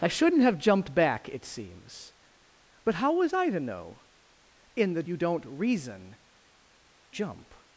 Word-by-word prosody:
I - - +4
shouldn't 330 -2 +4
have 250 -6 +5
jumped 190 -4 +2
back 145 -10 +2
it 130 - -11
seems. 95 -6 -13 0.7
But 225 - +1
how 280 +3 +2
was 350 0 +1
I 370 -2 +2
to - - -2
know? - - -10 0.7
In 215 -7 +1
the 165 0 -3
you 175 +1 -6
don't 170 -2 -1
reason, 135 - -4 0.9
jump. - - -9
175 Hz, 145 wpm, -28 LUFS, -, 0.9 s, have